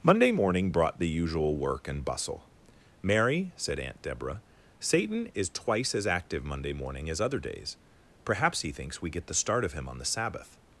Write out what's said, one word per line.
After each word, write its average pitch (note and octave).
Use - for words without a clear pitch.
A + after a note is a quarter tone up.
Monday A3+
morning F#2+
brought E2
the F2
usual D#2+
work C#2
and C#2+
bustle, -
"Mary," B2
said -
Aunt C2
Deborah, C2+
"Satan G#3+
is G2
twice A#2+
as G#2
active F2
Monday C#2+
morning C2+
as D#2+
other C3
days; -
perhaps A2
he D2+
thinks -
we F2
get E2+
the -
start A#2
of E2+
him C#2
on B1+
the B1
Sabbath. -